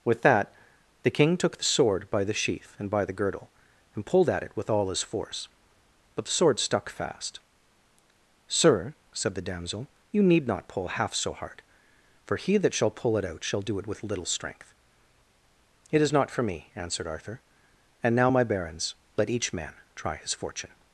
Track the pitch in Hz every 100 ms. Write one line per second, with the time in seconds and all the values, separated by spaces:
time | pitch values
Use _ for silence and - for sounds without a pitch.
0 | - 113 156 110 101 - - _ _ _
1 | 123 - 151 175 170 - - - 120 92
2 | - 107 101 104 - 90 - - 104 104
3 | 95 95 101 - - _ _ _ _ -
4 | - 185 156 92 - - 104 104 95 85
5 | - 107 - - - _ _ _ _ _
6 | _ - - - 170 110 - 107 - -
7 | 80 - - - _ _ _ _ _ _
8 | _ _ _ _ _ - 170 104 101 -
9 | _ - 113 95 90 90 87 101 139 _
10 | _ 208 190 170 123 92 - - 90 -
11 | 104 - 98 - - - _ _ _ _
12 | _ _ - 101 - 208 170 - 110 -
13 | 123 110 90 80 - 107 98 98 98 95
14 | 104 98 85 - - - - _ _ _
15 | _ _ _ _ _ _ _ _ _ 156
16 | 147 143 123 - 113 82 - 104 87 -
17 | 82 80 - 107 _ _ _ _ _ _
18 | 117 117 127 127 117 101 82 80 - -
19 | _ - 104 120 - 90 78 - _ -
20 | 87 76 - - - - - _ _